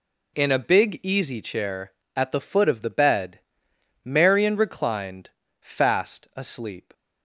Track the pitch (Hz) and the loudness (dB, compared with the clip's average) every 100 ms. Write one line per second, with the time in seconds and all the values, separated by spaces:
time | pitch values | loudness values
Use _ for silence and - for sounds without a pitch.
0 | _ _ _ - 143 131 117 185 220 - | _ _ _ -2 2 0 4 4 4 -2
1 | 190 196 147 120 - 117 101 95 98 _ | -2 -2 -2 -6 -6 -4 -4 -6 -10 _
2 | _ - 131 139 - 196 196 113 110 123 | _ -4 -2 -4 -2 2 2 0 -4 2
3 | 143 110 92 - _ _ _ _ _ _ | 2 2 -4 -14 _ _ _ _ _ _
4 | 127 143 180 196 208 208 214 - 131 107 | -4 2 4 4 0 0 -4 -2 -4 -2
5 | 98 92 - _ _ _ - - 135 104 | -6 -12 -18 _ _ _ -20 0 2 2
6 | 92 - - - 135 - 113 90 _ _ | -4 -10 -12 -8 -6 -4 -6 -10 _ _
7 | _ _ | _ _